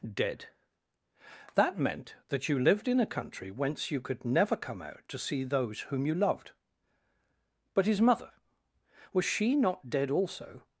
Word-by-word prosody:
Dead. 110 -3 -3 1.1
That - - +4
meant - - -3
that 140 +2 -2
you 145 - +3
lived 200 - +4
in 250 0 +4
a 235 - +4
country 95 - -7
whence 140 +9 -3
you 140 -3 -1
could 130 0 -6
never 120 +1 +3
come - - -8
out - - -13
to - - -7
see 135 -2 -2
those 130 -5 -1
whom 135 -1 -3
you 155 +2 +1
loved. 200 +3 0 1.2
But 195 - +4
his 215 -1 +2
mother, 240 +1 +4 0.8
was 185 -2 +2
she 230 +6 +2
not 185 - +1
dead 140 +2 0
also 180 +6 -3
145 Hz, 160 wpm, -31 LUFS, 130-200 Hz, 1.2 s, That